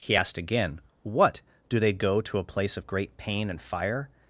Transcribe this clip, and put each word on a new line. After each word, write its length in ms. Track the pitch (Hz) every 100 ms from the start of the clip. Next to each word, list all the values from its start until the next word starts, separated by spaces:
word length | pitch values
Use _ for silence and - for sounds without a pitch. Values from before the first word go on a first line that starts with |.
He 140 | -
asked 240 | 101 90 -
again,' 420 | 87 117 90 73 - _
What? 400 | 107 120 185 - _ _ _
do 100 | 117
they 140 | 107
go 300 | 95 101 101
to 160 | 110 101
a 60 |
place 340 | 90 - 98 -
of 100 | -
great 320 | 95 98 -
pain 320 | - 104 104
and 100 | 82
fire 480 | - 87 95 123 139 _